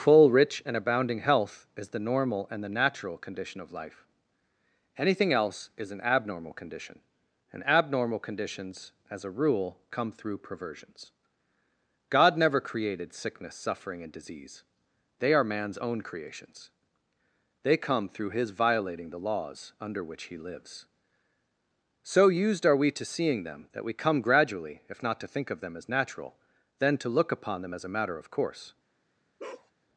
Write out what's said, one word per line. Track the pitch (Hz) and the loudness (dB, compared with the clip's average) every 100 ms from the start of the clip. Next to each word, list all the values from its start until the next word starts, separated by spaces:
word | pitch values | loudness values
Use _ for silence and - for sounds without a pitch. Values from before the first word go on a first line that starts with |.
Full, | - 156 147 | 10 10 10
rich, | 123 147 - | 10 4 2
and | 143 | -4
abounding | 113 101 120 123 113 | -2 0 0 0 0
health | 131 135 101 - _ - | 4 4 2 -8 _ -14
is | 101 | -8
the | 113 | -6
normal | 107 131 131 101 98 | 0 0 0 -2 -4
and | 110 | -6
the | 101 | -4
natural | 107 139 - 95 82 | 0 0 0 -8 -8
condition | - 92 92 92 | -10 -8 -8 -10
of | 80 | -10
life. | 85 80 - _ _ _ _ _ _ _ _ _ - | -10 -10 -14 _ _ _ _ _ _ _ _ _ 0
Anything | 160 190 196 | 0 4 4
else | 123 107 - - - | 4 2 -2 -16 -12
is | 101 | -10
an | 101 | -4
abnormal | 120 127 107 87 80 | 2 2 2 -8 -8
condition, | - 87 78 - - _ _ _ _ _ | -12 -12 -12 -12 -18 _ _ _ _ _
and | - - | -6 4
abnormal | 160 151 135 120 110 | 4 4 0 0 -2
conditions | - 101 101 - 95 92 - _ _ | -4 -6 -6 -6 -10 -12 -18 _ _
as | 101 | -10
a | 98 | -8
rule | 95 151 107 92 - _ | 0 2 2 -2 -6 _
come | - 113 | -6 -6
through | - 107 101 | -6 -6 -6
perversions. | - 92 87 73 - - - _ _ _ _ _ _ _ _ _ _ | -8 -10 -10 -12 -18 -20 -20 _ _ _ _ _ _ _ _ _ _
God | 135 170 | 6 6
never | 160 160 135 | 6 2 2
created | - 117 107 90 85 | -2 -4 -2 -4 -8
sickness, | - 110 - 85 | -8 -10 -10 -14
suffering, | - - 95 98 87 | -8 -6 -6 -8 -10
and | 82 | -12
disease; | 82 - 80 67 - _ _ _ _ _ _ | -14 -14 -14 -16 -20 _ _ _ _ _ _
they | 127 | 2
are | 151 113 | 2 2
man's | 104 104 92 | -2 -4 -6
own | 120 113 | -4 -6
creations. | - 87 73 - - - - _ _ _ _ _ _ _ _ _ | -6 -10 -10 -14 -18 -20 -20 _ _ _ _ _ _ _ _ _
They | 127 160 | 0 0
come | - 127 98 | 2 -2 -2
through | - 101 | -6 -4
his | 107 117 | -2 -4
violating | 95 117 113 95 85 85 | 0 2 2 -2 -8 -10
the | 85 | -8
laws | 101 104 76 69 - _ | -4 -4 -4 -12 -20 _
under | 107 98 | -8 -8
which | 80 80 - | -8 -12 -12
he | 85 | -12
lives. | 85 78 - - - _ _ _ _ _ _ _ _ _ _ _ | -12 -12 -16 -20 -20 _ _ _ _ _ _ _ _ _ _ _
So | - 180 196 | 0 6 6
used | 175 214 190 | 6 0 2
are | 170 139 | 4 4
we | 147 | 2
to | - | 0
seeing | 120 - 165 117 | -10 -2 0 0
them | 82 73 - | -4 -12 -14
that | 107 | -10
we | 107 | -8
come | 107 160 151 | -2 0 2
gradually, | 110 139 151 95 78 73 _ | 4 4 4 -2 -10 -14 _
if | 101 | -8
not | 117 113 | -6 -6
to | - | -6
think | 147 131 | -6 -6
of | 92 | -6
them | 90 | -8
as | 85 - | -10 -4
natural, | 131 135 - 67 _ _ _ _ _ | -2 -2 -6 -14 _ _ _ _ _
then | 139 143 | 0 2
to | 123 | 0
look | 123 165 | 0 0
upon | 123 - 92 | -2 -4 -6
them | 92 | -6
as | 87 | -10
a | 92 104 | -6 -4
matter | 104 80 | -4 -6
of | - | -8
course. | - 82 - - _ _ _ _ _ _ _ - - _ _ _ | -4 -4 -6 -20 _ _ _ _ _ _ _ -14 -14 _ _ _